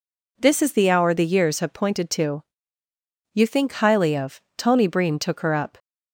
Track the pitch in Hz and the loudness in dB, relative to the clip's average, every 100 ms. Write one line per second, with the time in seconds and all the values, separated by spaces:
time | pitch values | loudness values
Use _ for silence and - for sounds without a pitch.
0 | _ _ _ _ 262 302 294 - 190 180 | _ _ _ _ 0 2 0 2 2 2
1 | 175 170 165 190 165 151 160 - 202 202 | 2 0 0 0 0 -2 -8 -4 -4 -4
2 | 170 - 151 147 _ _ _ _ _ _ | -6 -4 -4 -6 _ _ _ _ _ _
3 | _ _ _ 208 220 277 277 - 214 214 | _ _ _ 0 0 0 -4 0 2 2
4 | 165 147 135 - _ - 233 254 196 185 | 2 -2 -6 -12 _ -4 0 2 2 0
5 | 180 151 - 160 165 151 147 - _ _ | -2 -2 -4 -4 -2 -2 -4 -12 _ _
6 | _ | _